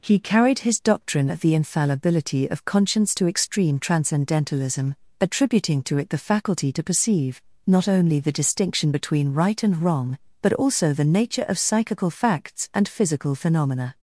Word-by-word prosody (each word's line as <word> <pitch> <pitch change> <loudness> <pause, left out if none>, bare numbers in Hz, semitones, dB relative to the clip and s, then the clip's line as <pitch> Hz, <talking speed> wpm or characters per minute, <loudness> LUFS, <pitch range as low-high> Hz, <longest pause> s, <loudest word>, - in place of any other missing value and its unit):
He 210 -2 +4
carried 230 +8 +3
his 235 -1 +1
doctrine 160 -10 0
of 155 - -6
the 165 -2 +3
infallibility 145 -2 0
of 155 - -7
conscience 200 +1 +2
to 185 - +1
extreme 170 -4 0
transcendentalism, 140 -3 -1 0.2
attributing 190 - +1
to 145 - -2
it 145 - -3
the 160 - -2
faculty 190 -4 -1
to 160 +5 -5
perceive, 170 - +1 0.3
not 185 0 +4
only 170 -6 +3
the 150 - -1
distinction 155 +2 +1
between 145 -1 -1
right 185 +9 +1
and 190 -7 +1
wrong, 135 -7 -1 0.2
but 200 +1 +3
also 250 - +2
the 145 +1 -1
nature 220 - +1
of 195 - -1
psychical 215 -2 0
facts 235 +7 -2
and 200 - +2
physical 150 - -2
phenomena. 135 -5 -2
165 Hz, 155 wpm, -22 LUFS, 145-200 Hz, 0.3 s, He